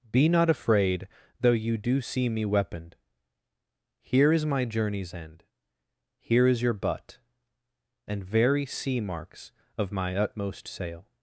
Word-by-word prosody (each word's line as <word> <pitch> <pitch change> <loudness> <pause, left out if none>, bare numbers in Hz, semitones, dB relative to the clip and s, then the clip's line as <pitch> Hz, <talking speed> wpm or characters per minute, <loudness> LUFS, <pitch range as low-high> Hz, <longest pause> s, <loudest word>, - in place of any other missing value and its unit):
Be 130 +7 +5
not 170 0 +4
afraid, 100 - +2 0.3
though 120 0 +5
you 115 0 0
do 125 +6 0
see 125 0 -1
me 110 -1 -2
weaponed; 95 -5 -2 1.0
Here 140 +4 +4
is 160 -1 +2
my 140 -4 0
journey's 105 -5 -3
end, 80 -2 -12 0.7
here 125 +2 +3
is 125 -2 +3
your 120 -1 +2
butt, 100 - -5 0.9
And 100 -1 -5
very 120 +9 +2
sea 130 -1 -3
marks 90 -6 -9 0.3
of 100 -3 -2
my 95 -2 -3
utmost 100 -1 -3
sail. 85 -2 -8
110 Hz, 140 wpm, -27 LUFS, 95-125 Hz, 1.0 s, Be